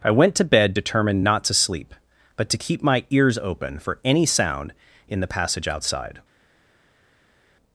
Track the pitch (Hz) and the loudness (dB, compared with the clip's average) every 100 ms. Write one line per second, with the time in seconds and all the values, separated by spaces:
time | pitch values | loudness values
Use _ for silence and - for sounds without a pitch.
0 | 110 110 185 - 175 113 104 98 - 110 | 2 4 4 2 2 4 4 0 -2 0
1 | 104 98 98 107 - - - 82 65 - | 0 2 0 0 -2 -2 -2 -6 -10 -20
2 | _ _ _ - 110 - - 165 147 127 | _ _ _ -8 -4 -4 -2 -2 0 0
3 | - 135 135 113 95 85 67 73 - - | 2 4 4 2 -4 -6 -8 -8 -8 -4
4 | 127 151 170 - 90 69 69 _ _ _ | 2 2 2 0 -2 -4 -10 _ _ _
5 | _ 101 90 95 85 90 82 76 - 69 | _ -6 -4 -4 -4 -4 -6 -6 -6 -8
6 | 58 - _ _ _ _ _ _ _ _ | -10 -16 _ _ _ _ _ _ _ _
7 | _ _ _ _ _ _ _ | _ _ _ _ _ _ _